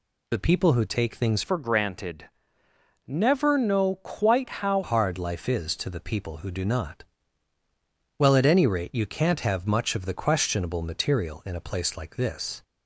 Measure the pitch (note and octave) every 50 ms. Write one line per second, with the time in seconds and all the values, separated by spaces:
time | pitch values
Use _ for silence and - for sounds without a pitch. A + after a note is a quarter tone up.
0 | _ _ _ _ _ _ A#2 G#2 - - F3+ F3 - F3 B2+ A#2+ A2 - - A#2+
1 | A#2 A2+ - - B2 A2+ A2 G#2 - - F#3+ E3 B2+ A#2 A2+ G#2+ G#2 G2+ F2+ -
2 | G2+ F2+ E2+ D2 - - _ _ _ _ _ _ _ _ _ _ _ _ _ _
3 | _ - C3 D#3+ G#3 B3 C#4+ C4 - D4 C#4+ C#4 A#3+ G#3 G3 G3 F#3+ F#3+ F#3+ -
4 | _ - - - G#3 G#3+ A#3 C4+ B3+ - - - - G3 G3 G3 F#3+ - A#2 A2+
5 | G#2+ F#2+ F2 F#2 F2 E2+ F2 - - - C3 G#2 E2 D#2+ - - - - F2 -
6 | _ - A2+ G#2 - E2 D#2 D#2 E2+ G2 F2 F#2+ F#2+ G2+ A#2+ B2+ F#2+ D#2 - _
7 | - _ _ _ _ _ _ _ _ _ _ _ _ _ _ _ _ _ _ _
8 | _ _ _ _ D3 C#3 C#3 C3+ B2 C#3+ E3+ F#3+ D#3+ A2+ F#2+ F2 F2 - - A#2+
9 | G#2+ - - - D3+ E3+ F3 - - A2 G2 F#2 F2+ G#2 G#2 A2+ - - - G#2+
10 | F#2 F#2+ F2+ - - - G#2 - - - - G#2 F2+ E2+ F2 E2+ E2 D#2+ D#2 -
11 | - - C#3+ A#2+ G#2 D#2 D2+ D#2 _ G2 F2 F2 - - - F2+ E2+ - - -
12 | D#2+ - - - B2+ G#2+ - - - - - - _ _ _ _ _